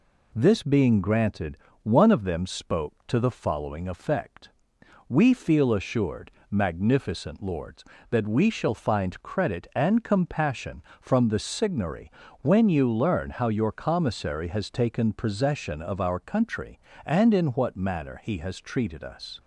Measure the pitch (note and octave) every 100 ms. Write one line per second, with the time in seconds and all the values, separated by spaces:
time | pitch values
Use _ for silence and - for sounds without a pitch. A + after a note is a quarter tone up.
0 | _ _ _ A2 C#3+ A3+ C#3+ C#3+ C3 G#2+
1 | F#2 A2+ A2 - D#2 - _ _ G#2+ B2
2 | A3 F#3+ F#2+ E2+ F#2 - - F2+ D2+ _
3 | - B2 B2 - G2 D2+ D2 D2+ F#2 F2+
4 | - C#3 - - - _ _ _ - -
5 | _ B2+ B3 B3 - D#3 C3 G#2 - A#2+
6 | F#2 - - _ _ G2+ G2 E2+ G#2 C3+
7 | - F2+ F2+ F2 G2 E2 B1+ - - -
8 | - A#2 G#2 A2+ A3 - C#3 A2 - G#2+
9 | F#2 - - - E3 F2+ - B2 D3+ A3+
10 | - G3 F3 - D3+ A#2+ - - - -
11 | - B2+ A#2+ G#2 - - G#3+ D3+ E2+ A#1+
12 | G#1+ - - - C3 G3+ A3 D3+ B2+ A2
13 | D#3 C#3 C#2 - A#2+ G#2+ A2 - - E3+
14 | D3+ - F2 D2+ E2+ G#2 F#2+ - A#2+ -
15 | A2+ - A2+ G2 C3+ C#3+ - D2+ F2 F#2+
16 | F2+ F2+ - G#3+ A3+ - A#2 - _ -
17 | - E3 A#3 G3+ D#3+ B2 A#2+ - F#2+ E2+
18 | C#2 B1+ - F#2+ F2+ - - C#3 G#2+ D2+
19 | - A#1 - -